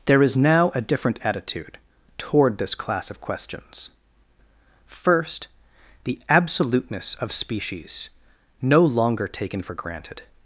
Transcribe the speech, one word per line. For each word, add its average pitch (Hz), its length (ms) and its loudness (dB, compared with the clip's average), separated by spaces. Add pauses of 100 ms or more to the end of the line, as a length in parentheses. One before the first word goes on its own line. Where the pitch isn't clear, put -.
There 139 180 6
is 135 120 4
now 160 380 4
a 131 80 -2
different 123 420 -2
attitude 98 540 -6 (400)
toward 135 400 2
this 95 180 -4
class - 340 -6
of - 120 -14
questions. - 680 -10 (960)
First, - 640 -2 (560)
the - 160 -4 (100)
absoluteness 135 880 2
of - 160 -6
species - 800 -6 (520)
no 143 220 6
longer 117 440 2
taken 98 340 -6
for 90 120 -10
granted. - 500 -12 (220)